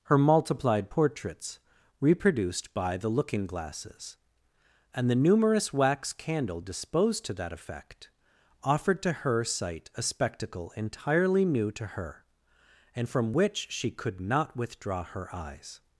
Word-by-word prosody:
Her 145 - +5
multiplied 135 -8 +4
portraits, 150 +4 -1 0.4
reproduced 145 - +3
by 90 0 -2
the 110 +4 -3
looking 110 -5 -1
glasses, 85 -4 -10 0.8
and 125 -1 +1
the 120 - +4
numerous 210 - +5
wax 140 0 +2
candle 130 - -4
disposed 180 - -1
to - - -4
that 85 -3 -7
effect, - - -15 0.5
offered 155 +7 +2
to 180 - +2
her 120 -5 0
sight 85 -8 -4
a - - -6
spectacle 85 -2 -3
entirely 170 - +2
new 115 - +1
to 110 +1 -9
her, - - -10 0.7
and 120 -1 -3
from 115 -4 0
which 205 +5 +1
she - - -2
could 95 - -7
not 135 +10 0
withdraw 100 -6 -5
her 90 +2 -11
eyes. 75 -5 -12
125 Hz, 135 wpm, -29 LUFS, 95-160 Hz, 0.8 s, Her